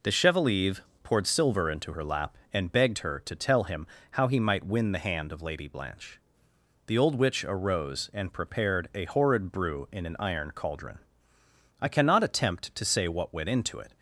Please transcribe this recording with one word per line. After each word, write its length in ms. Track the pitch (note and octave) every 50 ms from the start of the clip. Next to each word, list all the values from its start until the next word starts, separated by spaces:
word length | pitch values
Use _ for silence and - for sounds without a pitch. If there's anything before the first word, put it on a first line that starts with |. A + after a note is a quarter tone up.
| -
The 80 | A#2
Chevalier 640 | G2+ - - F3+ E3+ F#3 D#3+ B2+ G#2 F#2+ F#2 G2 F#2+ - - _ _ _ _
poured 240 | - A#2 G#2+ G2
silver 420 | - - - D#3+ C3+ G#2+ G2 E2+ D#2
into 240 | D#2 D#2 - -
her 120 | D2+ D#2+ D2+
lap 340 | D2 D2+ D2+ D2 - - - _ _ -
and 180 | G2+ F#2 E2+
begged 280 | - A#2+ C3 B2 G#2+ -
her 200 | - E2 C#2+ C#2+
to 160 | - - -
tell 280 | - - - C3+ A#2+ G2+
him 220 | - F2+ D2+ D#2+ - - - - _
how 160 | - - C3
he 120 | B2+ C3+ B2+
might 240 | A2 G#2+ G2 F#2 -
win 280 | F#2+ G#2 A#2 A2+ G#2
the 60 | F#2+
hand 340 | F2 - G#2 F2 D#2+ D2+ D#2
of 100 | D#2+ D#2
Lady 260 | D#2+ D#2+ D#2 D2 D2+
Blanche. 520 | C#2+ - C#2 C#2 B1 - - - - - - _ _ _ _ _ _ _ _ _ _ _ _ _
The 120 | - A2
old 180 | A#2 C#3 D#3+ C#3+
witch 280 | A#2+ C3 C3 - - -
arose 680 | C2+ G2 F#2 F#2 G2 F#2 E2+ D2 C#2+ C2+ C2 - - -
and 180 | G2+ F#2+ F#2
prepared 560 | - - E2+ - - A#2+ G#2+ G2+ F#2+ F2+ E2+ - -
a 120 | G#2 F2+
horrid 460 | - - C#3 C#3+ C#3+ B2+ A2 F#2+ F2+
brew 360 | - F#2+ F#2 E2 D2 C#2 C2+ -
in 140 | - G2 E2+
an 100 | E2 E2 -
iron 320 | G#2 G2 F2 D#2 D2 D2+
cauldron. 480 | - - - D#2+ D2+ C#2+ D2 A1+ G1+ - _ _ _ _ _ _ _ _ _ _ _ _ _ _ _ _
I 60 | -
cannot 360 | C#3+ - D#3 C#3+ D3+ F3+ A3+ A3
attempt 500 | - - - - G2+ F2+ - - - _
to 100 | - -
say 220 | - - A2+ F#2
what 260 | E2+ E2 F2 E2+ - -
went 160 | E2 D#2 F2+
into 300 | B2 B2 A2 - - A1+
it. 120 | - - _ _